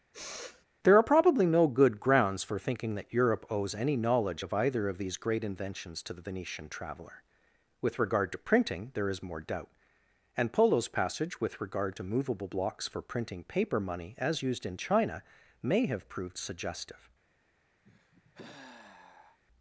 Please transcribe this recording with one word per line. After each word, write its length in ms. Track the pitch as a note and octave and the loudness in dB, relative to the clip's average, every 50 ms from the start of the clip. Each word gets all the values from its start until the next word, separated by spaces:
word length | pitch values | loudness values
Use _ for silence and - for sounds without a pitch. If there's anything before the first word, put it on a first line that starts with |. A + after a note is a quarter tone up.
| _ _ _ - - - - - - - - _ _ _ _ _ _ | _ _ _ -16 -14 -12 -12 -12 -14 -14 -16 _ _ _ _ _ _
There 140 | F3 G3 G#3+ | 8 8 8
are 60 | A#3+ | 8
probably 420 | - D4 D#4+ D#4+ F4+ D4 B3+ F#3+ | 8 4 6 6 6 4 4 2
no 220 | E3+ D#3+ E3+ E3 D3+ | 4 6 6 4 4
good 320 | A#2 B2 C#3 B2+ G#2+ G#2 | 6 6 6 6 6 2
grounds 420 | - B2+ C3+ C3+ A2 G2 G2 F#2 | 2 4 6 6 4 2 0 -4
for 160 | - - G#2+ F#2+ | -6 -6 -6 -4
thinking 380 | - - B2 - - A2 G#2+ | -2 -4 -4 -4 -4 -4 -4
that 180 | G2+ - _ - | -6 -8 _ 0
Europe 320 | A#2+ B2+ A#2+ A2 - - - | 2 4 4 2 0 -2 -4
owes 220 | A2+ G#2 G2 F#2+ | -2 -2 -2 -2
any 240 | G2+ G2+ A#2 D3 D3 | -4 -2 -2 0 0
knowledge 460 | A#2+ A2 A#2 B2 B2 G#2 F#2+ E2+ D#2+ | 0 2 2 2 2 2 0 -4 -4
of 140 | F#2+ F2+ G#2 | -6 -2 0
either 340 | G2+ A#2 C#3 B2+ A#2 G#2 | 0 0 2 0 0 -2
of 100 | G2+ F#2 | -2 -2
these 200 | F2 G2+ F#2 F2+ | -4 -4 -6 -6
great 260 | - - A2+ A2+ A2+ G#2+ | -4 -4 -2 -2 -2 -2
inventions 580 | G#2 F#2+ F2+ G2 F#2+ F2+ - - F2+ E2 - - | -4 -4 -6 -6 -8 -8 -10 -12 -10 -12 -12 -10
to 100 | - F2+ | -10 -12
the 80 | F2 | -10
Venetian 480 | E2+ G2+ F#2+ F#2 F2+ - - - D#2 D2+ | -8 -8 -8 -8 -8 -8 -10 -10 -10 -12
traveler. 540 | - - - D#2 D2+ - E2 - - - _ _ _ _ _ _ _ _ _ _ _ _ | -10 -10 -8 -10 -10 -10 -12 -18 -18 -20 _ _ _ _ _ _ _ _ _ _ _ _
With 180 | - A#2+ - - | -2 -2 0 0
regard 320 | A#2 G2 A#2 G#2 G2 F#2 | 0 2 4 2 2 0
to 60 | - | -2
printing 540 | - _ - G#3+ B3 A#3 - F#2 E2 G#2 C3 - | -10 _ 4 6 6 6 2 -2 -6 -6 -6 -4
there 160 | A2 G2+ G2 | -2 -2 -2
is 120 | G2 F2 | -2 -4
more 200 | - F2+ E2 E2 | -6 -8 -8 -8
doubt 280 | E2 - G#2 E2+ D#2 _ _ _ _ _ _ _ _ _ _ _ _ _ _ | -4 -4 -4 -4 -4 _ _ _ _ _ _ _ _ _ _ _ _ _ _
and 160 | - A#2+ A2+ - | -2 -2 0 4
Polo's 340 | - A3+ A3+ E3+ A#2+ A2 | 4 6 6 6 2 0
passage 540 | - - A2+ F#2+ F#2 - - D#3 F3+ - - | 0 0 0 0 0 0 -4 -4 -4 -2 -4
with 180 | - G2+ - - | -4 -4 -2 -6
regard 380 | A2 F#2 - G2+ G2+ F#2+ F#2+ | -8 -4 -2 -2 -2 -2 -4
to 80 | - G2+ | -6 -6
movable 440 | F#2 G#2+ C3 C#3 C3+ A#2 F#2 G2+ | -2 -2 -2 0 0 -4 -4 -4
blocks 440 | F2+ G2+ F#2+ F#2 G#2+ - - - - | -4 -2 -2 -2 -2 -2 -6 -12 -8
for 120 | - F2 | -8 -8
printing 440 | - - - A#2+ A2+ - G2+ F2 F2 | -10 -6 -6 -6 -4 -4 -8 -12 -12
paper 340 | - - F3+ A3 - - A2 | -4 -2 -2 -2 0 0 -2
money 360 | G2 F#2 F2 F2 E2+ F#2 A#2+ | -2 -2 -6 -6 -8 -12 -8
as 260 | - B2+ C#3+ E3 - C3 | -4 -4 -4 -2 -2 -2
used 220 | B2+ B2 - - | -4 -4 -2 -4
in 100 | G2+ F2+ | -8 -8
China 480 | F#2+ - - F#3 A3 A3 A2+ D#2+ F#2+ - _ - - _ _ _ _ - | -8 -2 2 2 2 2 0 -4 -10 -14 _ -20 -20 _ _ _ _ -2
may 220 | A#2+ E3 A3+ C4 | 0 2 2 2
have 240 | D#3+ B2 F#2+ - _ | 0 -2 -4 -6 _
proved 280 | - - F#2 F2+ - | -8 -8 -8 -6 -8
suggestive. 720 | - - - F#2 E2 - F#2 F2 - - - - - _ _ _ _ _ _ _ _ _ _ _ _ _ _ _ _ _ - _ _ _ _ _ _ _ _ _ - - - - C#4 - B3+ B3 - - - - - - - - - - - _ _ _ _ _ _ | -10 -10 -10 -10 -6 -6 -6 -6 -8 -12 -14 -16 -20 _ _ _ _ _ _ _ _ _ _ _ _ _ _ _ _ _ -20 _ _ _ _ _ _ _ _ _ -20 -18 -18 -18 -20 -20 -20 -20 -20 -20 -20 -20 -20 -20 -20 -20 -20 -20 -20 _ _ _ _ _ _